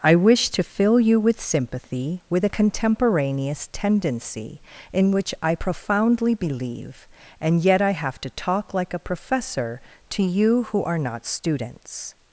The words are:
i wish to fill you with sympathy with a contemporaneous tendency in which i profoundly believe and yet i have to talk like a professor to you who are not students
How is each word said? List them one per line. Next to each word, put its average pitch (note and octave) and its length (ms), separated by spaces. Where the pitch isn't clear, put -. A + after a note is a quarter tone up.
i D#3+ 120
wish G#3 360
to F3+ 120
fill G#3+ 360
you A3+ 200
with A3+ 200
sympathy C#3 880
with F3+ 160
a G3+ 60
contemporaneous F3 1200
tendency F3+ 880
in F#3+ 200
which G3 220
i D#3+ 100
profoundly A3 840
believe B2+ 720
and E3 200
yet F#3 200
i G3 100
have D3+ 300
to C#3 100
talk - 420
like F3+ 220
a E3+ 40
professor C#3 840
to - 120
you G#3+ 480
who G#3 140
are E3+ 140
not A#2+ 280
students - 880